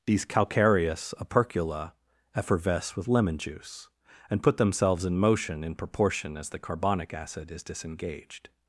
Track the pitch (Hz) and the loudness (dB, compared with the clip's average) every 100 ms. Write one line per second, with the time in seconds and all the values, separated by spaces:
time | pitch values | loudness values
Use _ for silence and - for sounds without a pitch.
0 | - 104 - 110 101 - 107 98 82 80 | 2 2 2 2 2 4 6 6 2 -2
1 | - - 90 123 117 87 82 76 82 _ | -8 -12 0 2 2 -2 -2 -4 -8 _
2 | _ _ _ - - 87 90 85 - - | _ _ _ -6 0 2 2 0 -2 -6
3 | 104 120 98 78 - 78 - - - _ | 2 2 2 0 -8 -10 -14 -18 -18 _
4 | _ - - 104 147 - 104 - 95 87 | _ -20 -4 2 2 4 2 4 2 2
5 | 90 90 107 110 - 78 80 80 85 - | 0 2 4 2 -2 -6 -8 -8 -10 0
6 | 101 - 76 76 76 80 - 82 98 95 | 0 0 -8 -10 -10 -12 -8 -2 0 0
7 | 80 80 80 - 80 82 - 76 82 80 | -4 -10 -10 -10 -10 -12 -10 -10 -10 -8
8 | 90 71 - - - _ | -8 -10 -14 -20 -20 _